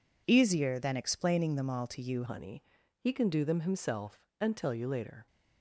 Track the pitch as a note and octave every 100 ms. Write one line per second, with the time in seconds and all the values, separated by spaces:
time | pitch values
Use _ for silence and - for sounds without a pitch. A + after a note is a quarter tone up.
0 | _ _ - A#3+ A#3+ F3 C#3 B2+ C#3 C3
1 | - - F3+ F3 D#3+ C#3 C3 B2 B2 -
2 | B2 B2 A#2+ G#2+ F#2+ C3 _ _ _ _
3 | B3 C4 A3 D#3 D3 E3+ D#3+ F#3+ - A2
4 | G#2 - _ _ A3 A3 D3 A#2 B2 C3
5 | G#2 - - _ _ _